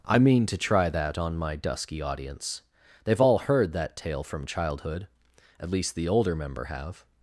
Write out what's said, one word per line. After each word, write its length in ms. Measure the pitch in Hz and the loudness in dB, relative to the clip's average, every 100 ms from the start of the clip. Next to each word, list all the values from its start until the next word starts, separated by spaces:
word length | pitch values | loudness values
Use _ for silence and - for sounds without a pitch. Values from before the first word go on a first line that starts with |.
I 140 | - 117 | 2 6
mean 260 | 135 127 107 | 6 6 4
to 100 | 92 | -2
try 320 | - 101 87 | 2 2 4
that 280 | 80 76 87 | 0 -2 -2
on 200 | 82 82 | -4 -2
my 180 | 80 | -4
dusky 460 | 76 76 64 - 78 | -4 -4 -4 -6 -6
audience. 600 | 71 67 67 69 - - _ _ _ _ | -6 -6 -8 -10 -10 -10 _ _ _ _
They've 180 | - 110 | 0 4
all 180 | 131 107 | 6 6
heard 340 | - 139 95 | 2 2 2
that 220 | 85 76 | 0 -6
tale 280 | - 82 71 | -6 -6 -6
from 220 | - 80 | -6 -8
childhood 640 | 69 - 80 73 82 80 98 _ _ _ _ _ | -6 -4 -4 -4 -6 -8 -10 _ _ _ _ _
at 100 | 87 | -4
least 260 | 95 87 | -2 -2
the 120 | - 85 | -4 0
older 280 | 110 95 | 2 2
member 300 | 80 71 65 | -2 -6 -8
have. 400 | 64 69 76 - _ _ | -10 -10 -10 -14 _ _